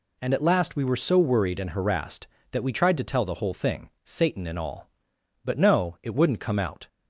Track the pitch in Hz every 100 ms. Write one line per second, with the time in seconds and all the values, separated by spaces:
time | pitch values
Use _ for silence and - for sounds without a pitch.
0 | _ _ 131 131 156 185 170 147 131 127
1 | - 180 151 120 95 90 92 92 95 90
2 | - - - _ _ 123 127 117 185 156
3 | 120 131 92 87 101 87 135 78 - _
4 | - - 165 - 85 85 78 60 - _
5 | _ _ _ _ - 123 196 139 87 -
6 | 120 107 160 107 - 104 85 - - _